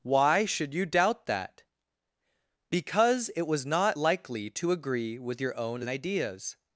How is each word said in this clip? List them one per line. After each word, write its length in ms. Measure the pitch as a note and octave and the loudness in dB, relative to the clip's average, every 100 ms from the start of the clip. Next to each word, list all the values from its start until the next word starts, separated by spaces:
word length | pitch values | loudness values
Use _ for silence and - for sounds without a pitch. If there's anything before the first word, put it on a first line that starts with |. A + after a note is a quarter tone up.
"Why 420 | B2 C3+ C#3 F3+ | 4 4 6 4
should 280 | G#3+ - D3 | 2 -2 -2
you 120 | D3+ | -2
doubt 400 | F#3 F3 F#3+ A#3 | 2 4 4 2
that?" 380 | - G2+ F#2 _ _ _ _ _ _ _ _ _ _ _ _ | -4 -4 -4 _ _ _ _ _ _ _ _ _ _ _ _
"Because 600 | F3 - F#3 A#3 B3+ A3 | -4 0 4 4 4 -2
it 80 | E3 | -4
was 220 | D#3 D#3 | -2 -2
not 340 | C3 E3 G#3 | 0 2 2
likely 540 | D3 D#3 F3+ - A#2 G#2 | 2 0 0 -4 -6 -6
to 200 | - E3+ | -4 -2
agree 460 | F3 C#3 B2 A2+ A#2 | 0 0 -2 -2 -6
with 220 | B2 B2 | -6 -4
your 180 | C3 A#2+ | -4 -4
own 300 | A#2 A#2+ A#2+ | -4 -4 -6
ideas." 720 | C3+ E3+ G3 A#2+ F#2+ - - _ | -6 -4 -2 -4 -6 -12 -14 _